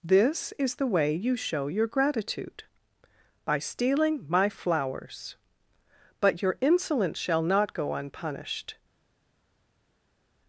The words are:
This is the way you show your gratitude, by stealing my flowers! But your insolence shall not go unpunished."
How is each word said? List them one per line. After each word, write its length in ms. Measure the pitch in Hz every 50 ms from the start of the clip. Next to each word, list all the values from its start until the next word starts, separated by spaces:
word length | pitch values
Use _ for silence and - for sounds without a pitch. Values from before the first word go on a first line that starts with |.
| -
This 480 | 165 190 190 214 277 330 - - - -
is 220 | - 277 254 -
the 120 | - 277
way 260 | 247 208 170 147 151 151
you 220 | 175 202 247 254
show 320 | 226 - - 165 147 139
your 180 | 143 170 208 226
gratitude, 760 | 220 - 269 269 294 294 233 190 - - - - - - - - _ _ _ _ _ _ _ _ _ _ _ _ _ _ _ _
by 140 | - 151 156
stealing 680 | - - - - 247 254 277 285 311 311 311 269 160
my 220 | 139 170 185 196 208
flowers! 840 | - - - 180 165 156 139 131 139 - - - - - - - - _ _ _ _ _ _ _ _ _ _ _ _ _ - - _ _
But 220 | - 196 - 170
your 160 | 208 185 185 -
insolence 600 | 254 294 349 359 - - 311 254 196 160 -
shall 240 | - - - 165 160
not 320 | 160 170 190 202 208 - _
go 200 | - 147 143 143
unpunished." 880 | 143 143 143 - - - 156 139 139 139 - - - - - - _ _ _ _ _ _ _ _ _ _ _ _ _ _ _ _ _ _ _ _ _ _ _ _ _ _ _ _ _ _ _ _ _ _